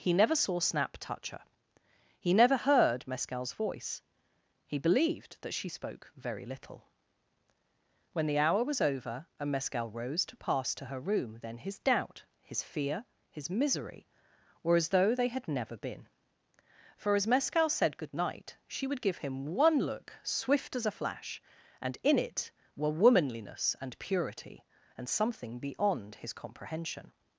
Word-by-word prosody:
He 175 Hz, -, +2 dB
never 210 Hz, -, +6 dB
saw 185 Hz, -, +3 dB
Snap 170 Hz, -, +1 dB
touch -, -, -6 dB
her; -, -, -13 dB, 0.8 s
he 175 Hz, -2 st, +2 dB
never 245 Hz, +6 st, +8 dB
heard 250 Hz, -, +4 dB
Mescal's 125 Hz, -1 st, -4 dB
voice; 220 Hz, -, -4 dB, 0.6 s
he 145 Hz, -, -3 dB
believed 255 Hz, -, +2 dB
that -, -, -6 dB
she -, -, -3 dB
spoke -, -, -9 dB
very -, -, -6 dB
little. -, -, -11 dB, 1.3 s
When 160 Hz, -3 st, 0 dB
the 145 Hz, -1 st, +1 dB
hour 165 Hz, +10 st, +4 dB
was 290 Hz, -1 st, -1 dB
over 135 Hz, 0 st, -1 dB, 0.2 s
and 145 Hz, 0 st, -1 dB
Mescal 125 Hz, -4 st, -2 dB
rose 125 Hz, -, 0 dB
to 245 Hz, -, -14 dB
pass 130 Hz, -1 st, 0 dB
to 135 Hz, -, -9 dB
her 130 Hz, 0 st, -7 dB
room, 125 Hz, -, -1 dB
then 115 Hz, +1 st, -8 dB
his 195 Hz, +9 st, -8 dB
doubt, 260 Hz, -2 st, +1 dB, 0.2 s
his -, -, -3 dB
fear, 150 Hz, +7 st, -3 dB, 0.3 s
his 150 Hz, +1 st, -7 dB
misery, 265 Hz, +9 st, -1 dB, 0.6 s
were 170 Hz, +1 st, +5 dB
as 165 Hz, -1 st, +2 dB
though 195 Hz, +4 st, +5 dB
they 245 Hz, 0 st, +2 dB
had 245 Hz, -7 st, -5 dB
never 120 Hz, -5 st, -3 dB
been, -, -, -9 dB, 0.9 s
for 205 Hz, 0 st, +1 dB
as 205 Hz, +1 st, +3 dB
Mescal 275 Hz, +6 st, +4 dB
said 310 Hz, -, +2 dB
good -, -, -9 dB
night -, -, -4 dB
she 270 Hz, -, -3 dB
would 280 Hz, -2 st, -3 dB
give 195 Hz, -4 st, +1 dB
him 135 Hz, 0 st, -5 dB
one 295 Hz, -, +5 dB
look, -, -, -4 dB
swift 275 Hz, -1 st, +1 dB
as 235 Hz, -, -2 dB
a 215 Hz, -, +2 dB
flash, -, -, -6 dB, 0.4 s
and -, -, -4 dB
in -, -, +6 dB
it -, -, -2 dB, 0.3 s
were 150 Hz, +4 st, -1 dB
womanliness 140 Hz, -, +5 dB
and 130 Hz, -2 st, -8 dB
purity, 185 Hz, -3 st, -4 dB, 0.3 s
and 125 Hz, -, -7 dB
something 125 Hz, -, -1 dB
beyond 140 Hz, -, -1 dB
his -, -, -5 dB
comprehension. 160 Hz, 0 st, -8 dB
170 Hz, 160 wpm, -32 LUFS, -, 1.3 s, never